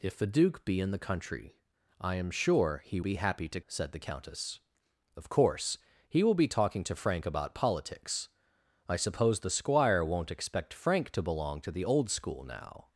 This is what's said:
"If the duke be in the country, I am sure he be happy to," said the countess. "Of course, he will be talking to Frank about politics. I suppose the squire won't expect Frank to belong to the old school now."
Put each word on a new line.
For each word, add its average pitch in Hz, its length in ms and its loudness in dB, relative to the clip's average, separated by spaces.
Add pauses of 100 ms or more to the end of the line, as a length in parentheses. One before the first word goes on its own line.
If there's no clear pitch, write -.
"If 95 160 -4
the 104 100 2
duke 156 380 2
be 92 160 0
in 95 120 0
the 98 60 -2
country, - 600 -6 (420)
I 92 160 -2
am 90 140 -2
sure 87 560 2
he 92 160 -2
be 95 160 0
happy 90 320 -2
to," 87 180 -8
said - 260 -6
the 85 60 -10
countess. - 600 -10 (560)
"Of - 140 -14
course, - 480 2 (300)
he 165 140 2
will 220 140 4
be 165 100 6
talking 104 380 0
to 98 100 -4
Frank 87 320 -2
about 76 300 -4
politics. - 720 -4 (600)
I 87 80 2
suppose 107 440 2
the 92 100 -4
squire 123 540 4
won't 85 260 -2
expect - 440 -6
Frank 175 360 0
to 90 140 -2
belong 78 380 -2
to - 100 -8
the 90 120 -4
old 127 240 2
school 65 360 -6
now." - 520 -14